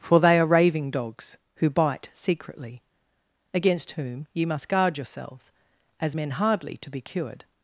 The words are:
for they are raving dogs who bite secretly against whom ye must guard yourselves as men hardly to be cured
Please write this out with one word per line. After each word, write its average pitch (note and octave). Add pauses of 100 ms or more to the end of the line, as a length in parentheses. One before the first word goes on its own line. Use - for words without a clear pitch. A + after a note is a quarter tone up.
for E3+
they E3+
are E3
raving D#3+
dogs A#2+ (200)
who D#3+
bite C#3+
secretly - (680)
against F3+
whom C3+
ye E3
must D#3
guard F#3
yourselves C3 (480)
as D#3
men D3+
hardly G3
to -
be C3
cured - (200)